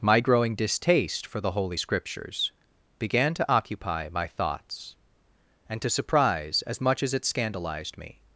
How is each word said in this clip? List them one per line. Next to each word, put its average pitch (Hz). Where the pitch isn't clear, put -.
My 107
growing 120
distaste 110
for -
the 98
Holy 92
Scriptures -
began 123
to 165
occupy 87
my 85
thoughts, -
and 113
to 127
surprise 101
as 113
much 131
as 131
it 131
scandalized 87
me. 82